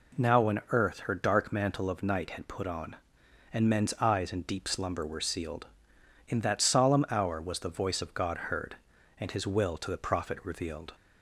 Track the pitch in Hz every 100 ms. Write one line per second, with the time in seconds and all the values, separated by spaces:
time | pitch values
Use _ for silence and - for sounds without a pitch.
0 | _ - 120 123 107 104 - 123 98 -
1 | - 92 104 104 - 104 101 - 95 87
2 | 98 98 - - - - 92 82 - -
3 | _ _ _ - - 117 113 107 104 -
4 | 113 101 87 92 - 95 - - 92 87
5 | 78 80 - - 80 82 - - _ -
6 | - - - 120 107 104 - 131 131 143
7 | 143 107 92 80 87 85 90 82 95 -
8 | 85 - 87 85 - 80 - - _ _
9 | _ _ 101 104 104 101 95 80 - 85
10 | - 87 - - - 82 85 76 80 -
11 | _ _